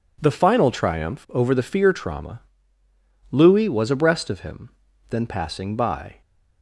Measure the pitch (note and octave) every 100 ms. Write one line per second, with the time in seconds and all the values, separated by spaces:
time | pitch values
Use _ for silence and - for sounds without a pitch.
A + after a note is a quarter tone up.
0 | _ - D3 - F3+ A#3+ C#3 - F#2+ E2
1 | D#2 A#2 - B2+ B2 B2+ B2 G3 G3 F3+
2 | - D2+ - A#2 _ _ _ _ _ _
3 | _ _ _ B2+ E3+ G3+ A3 A2 A2 C3
4 | D#3+ E3 - G2+ D#2 - A#2+ _ _ _
5 | _ A2+ A#2 F#2+ E2 - F#2+ A2 A#2 C#2+
6 | - - _ _ _ _